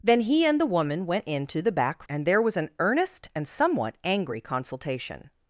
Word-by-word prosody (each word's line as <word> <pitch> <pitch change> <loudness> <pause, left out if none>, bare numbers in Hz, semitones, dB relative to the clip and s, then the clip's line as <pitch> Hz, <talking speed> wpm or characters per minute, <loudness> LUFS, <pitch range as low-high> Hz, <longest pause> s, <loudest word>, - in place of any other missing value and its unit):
Then 235 +2 +6
he 295 +8 +3
and 300 0 +4
the 325 -4 +1
woman 165 +1 0
went 180 +2 -2
into 145 +1 -3
the 230 - +1
back 160 -7 -2
and 145 +1 -5
there 200 +5 +5
was 220 -5 0
an 155 -2 -2
earnest 350 - +1
and 150 -2 -4
somewhat 310 0 +2
angry 185 - -1
consultation. 130 +2 -6
180 Hz, 195 wpm, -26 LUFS, 150-235 Hz, -, Then